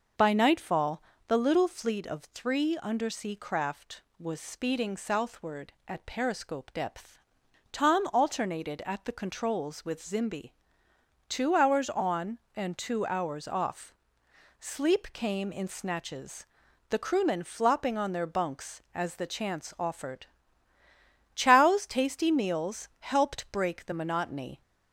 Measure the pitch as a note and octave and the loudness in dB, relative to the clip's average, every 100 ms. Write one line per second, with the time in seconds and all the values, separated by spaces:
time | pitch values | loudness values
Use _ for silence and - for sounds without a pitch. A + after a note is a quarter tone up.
0 | _ - G#3+ G#3+ A#3+ E4 - E3 D3 D#3+ | _ 2 4 6 6 4 2 0 0 -4
1 | _ _ - A#3 B3 E4+ F4+ - A3+ G#3 | _ _ 0 2 6 4 4 0 -4 -4
2 | - D3+ - - B3 C4+ D4+ E4 - A3+ | -6 -10 -10 -8 -2 0 0 -2 -2 -2
3 | A3+ - G#3 G3+ - E3+ C#3+ D3 - - | -2 -4 -8 -8 -4 0 0 -4 -16 -20
4 | _ _ E3 D#3 - - B3 B3+ G#3+ F#3+ | _ _ -8 -8 -10 -4 -2 0 -2 -4
5 | - G#3+ A#3 - E3 D3 C#3+ _ - F3 | -2 -2 -2 -8 -10 -10 -14 _ -12 -12
6 | - - B3+ G#3+ - D3 - - C3+ - | -10 -4 -2 -4 -8 -10 -8 -6 -6 -8
7 | - - _ _ _ _ _ - D4 F4 | -20 -20 _ _ _ _ _ 2 4 4
8 | G4 A#3 D4 - G#3 E3 D#3+ D3+ - G3 | 2 2 2 0 -2 -2 -6 -8 -6 -6
9 | - A#3 G3 - A3+ G#3 C#3+ D3 E3 D#3+ | -8 -8 -8 -4 -2 -2 -4 -8 -8 -8
10 | - G#3 A#3 D#3+ - _ _ _ _ _ | -4 -2 -2 -4 -12 _ _ _ _ _
11 | _ _ _ - C4 F4 C#4 C#4 B3+ - | _ _ _ -2 2 6 6 4 0 -2
12 | F#3 E3+ F#3 A#3 _ - F#3+ F3 - A#3 | 0 0 -4 -8 _ -6 -6 -4 -2 -2
13 | G3+ F#3 E3+ D3 - F#3 E3+ - - _ | 0 -2 -2 -6 -4 -2 -2 -4 -18 _
14 | _ _ _ _ - _ - - D4 F#4+ | _ _ _ _ -20 _ -12 -2 2 2
15 | - - A3+ G3 G3 F3+ F#3+ - F#3+ E3+ | 0 -6 -4 -2 -4 -4 -6 -6 -4 -4
16 | - C3+ - - - _ _ _ _ A3 | -4 -10 -12 -16 -20 _ _ _ _ -4
17 | - F#4 F#4 F3+ F3 - A3+ D4 C4 G#3+ | 2 2 4 0 -4 2 2 4 0 -2
18 | G3+ F3 E3+ F#3 E3 C3+ - - _ F3 | -2 -2 -2 0 0 -4 -12 -16 _ -4
19 | F3 - E3+ - G#3+ E3+ - - E3+ - | -4 -4 -8 -4 -4 -4 -8 -6 -6 -4
20 | C#3 C3 - _ _ _ _ _ _ _ | -10 -10 -16 _ _ _ _ _ _ _
21 | _ _ _ - C4 B3+ D#4 G4+ - B3+ | _ _ _ 0 8 10 10 4 0 0
22 | C4 - E4 D4+ F#3+ E3 E3+ A3 - _ | 0 0 2 2 2 0 -2 -8 -14 _
23 | - C#4 C#4+ - - G3+ F#3 E3+ - E3+ | 0 2 2 0 -8 -2 -2 -2 -6 -4
24 | E3 E3+ E3+ C#3+ C3 B2+ _ _ _ | 0 -2 -2 -6 -10 -14 _ _ _